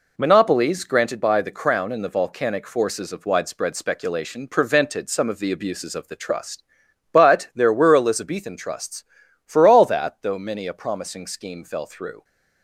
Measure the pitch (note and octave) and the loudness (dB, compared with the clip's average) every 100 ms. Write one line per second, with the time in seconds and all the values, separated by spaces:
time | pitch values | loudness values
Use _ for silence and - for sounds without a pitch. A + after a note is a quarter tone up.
0 | _ - C#3 G#3 A3 C3 B2+ F#3 - B2+ | _ -6 4 6 6 4 2 -2 0 0
1 | A#2 A#2 G#2+ G#2+ F#2+ - D3 A2+ F#2+ A#2+ | 0 0 2 2 0 -4 -2 0 -4 -6
2 | G2 G2 F2+ - B2+ G2 - A#2+ G#2 - | -4 -2 -2 -4 -6 -6 -6 -2 -2 -4
3 | F#2 F2 G2+ F#2 E2+ - F2+ - - F#2 | -10 -8 -2 -2 -2 -6 -6 -4 -6 -6
4 | F#2+ E2+ D#2+ A#2 C3+ - B2 D3 C#3+ - | -6 -6 -8 -12 -4 -2 2 2 0 -6
5 | - - B2 F#2+ G2 F2+ G2 F2+ E2 E2 | -6 -4 -4 -2 -4 -4 -6 -8 -10 -12
6 | - - - - - - _ _ _ _ | -12 -16 -6 -8 -8 -18 _ _ _ _
7 | _ D#3 D3+ - - A#2+ A#2 A2 D#3+ D3 | _ 4 6 4 -2 0 2 4 6 6
8 | A#2 A2 G2 F#2+ G2 F2 - C2 - - | 4 -2 -6 -10 -10 -12 -10 -10 -12 -16
9 | _ _ _ _ _ D#3 F3 A#3+ E3+ E2 | _ _ _ _ _ 4 8 8 6 0
10 | C#2+ _ G#2+ G2 G2+ G#2 F#2 E2+ B2 G2 | -4 _ -6 -6 -8 -8 -8 -8 -8 -8
11 | F2 F#2+ F2+ - G2 F2 D#2+ E2+ C#2+ - | -8 -12 -14 -14 -12 -14 -10 -10 -10 -12
12 | F2+ G#1+ _ _ _ _ | -14 -14 _ _ _ _